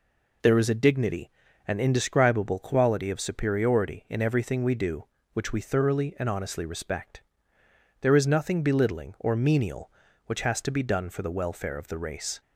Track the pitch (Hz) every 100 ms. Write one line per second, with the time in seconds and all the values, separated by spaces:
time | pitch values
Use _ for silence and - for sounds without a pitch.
0 | _ _ _ _ 120 113 113 113 139 135
1 | 110 85 - _ _ _ - 101 131 123
2 | - 143 127 117 95 92 - 131 123 104
3 | 95 95 - - 110 101 117 120 95 -
4 | _ 110 113 120 - 127 123 120 92 80
5 | - _ _ - - 110 - 135 139 139
6 | 143 - 123 98 95 - 82 82 - 90
7 | - - _ _ _ _ _ _ _ _
8 | 131 143 139 156 151 180 143 135 120 82
9 | 71 - 113 113 135 151 101 67 - _
10 | _ _ - 113 127 113 - 135 123 95
11 | 90 - 95 92 87 85 87 71 - 82
12 | 82 69 - - _